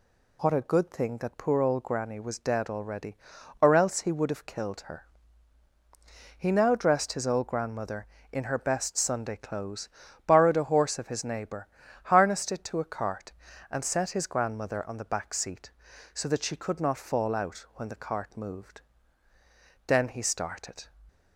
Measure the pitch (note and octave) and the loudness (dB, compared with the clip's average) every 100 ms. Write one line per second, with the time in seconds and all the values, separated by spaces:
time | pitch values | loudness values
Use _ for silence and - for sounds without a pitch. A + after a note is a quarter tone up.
0 | _ _ _ _ D#3 D3+ - E3 F3 - | _ _ _ _ 0 0 2 0 0 -4
1 | A#2+ A#2 A#2+ - - C#3 C3+ B2+ - A#2 | -4 -4 -10 -6 0 2 2 0 -2 -4
2 | A2+ G#2+ A#2 A2+ - A#2 A2 G#2 G#2 G#2 | -2 -8 -10 -6 0 0 0 -6 -6 -8
3 | G#2+ - - - - - D3 D#3 F#3 - | -8 -14 -20 -20 -20 4 8 8 6 2
4 | F3+ D#3 D3+ D3 - - G#2 F#2+ - D#2 | -2 0 0 -2 -8 -6 -6 -6 -12 -16
5 | - _ _ _ _ _ _ _ _ _ | -16 _ _ _ _ _ _ _ _ _
6 | - - - - F#3 G3 A3+ A#3 E3+ C#3+ | -20 -20 -20 -4 2 4 4 4 4 4
7 | - C#3 B2+ B2 B2 A#2+ A2+ A2 G#2+ G#2 | 0 -4 0 0 0 -2 -2 -6 -8 -8
8 | - - - C3+ B2+ C3+ - C3 - - | -10 -20 -8 -6 -4 -2 0 -2 -2 -2
9 | - A#2+ A2+ G#2 - G#2+ G2+ G#2 - - | -2 -2 -4 -10 -8 -8 -6 -10 -14 -18
10 | - - - D#3+ E3 D#3+ D3 D#3 D3 - | -20 -12 6 8 8 4 2 2 2 -2
11 | B2 A#2+ B2 A2+ G#2+ G2+ - _ - - | -6 -6 -4 -6 -6 -10 -12 _ -20 -20
12 | - F#3 G3 G3 - F#3 - E3 D#3 - | 4 6 6 2 -4 -8 -6 -6 -6 -2
13 | G#2+ F#2+ - - - - - C#3 C3+ E3+ | -2 -2 -12 -20 -20 -20 -8 -6 -2 -2
14 | F#3 G3 E3+ B2+ A#2 A2 G#2+ G#2 - A2+ | -2 -4 -2 -2 -2 -4 -6 -6 -6 -10
15 | G#2+ G#2+ - - G2 F2+ - _ - - | -4 -4 -4 -6 -6 -8 -16 _ -20 -20
16 | - - D3 D3 - D#3+ - E3+ D3+ C3 | -14 -8 -2 -2 -2 -6 -4 -2 -2 -2
17 | - B2 A2 A2 F#2 - - - A2 A2 | -2 0 0 0 -4 -8 -18 -10 -10 -10
18 | - G#2+ G2 - G#2 F#2+ G2 - _ _ | -6 -6 -6 -10 -10 -10 -14 -20 _ _
19 | _ _ _ _ _ _ _ _ - C3 | _ _ _ _ _ _ _ _ 2 2
20 | B2 B2 A2 - E2+ - - - - _ | 2 -4 -4 -4 -6 -8 -16 -18 -20 _
21 | - _ _ | -20 _ _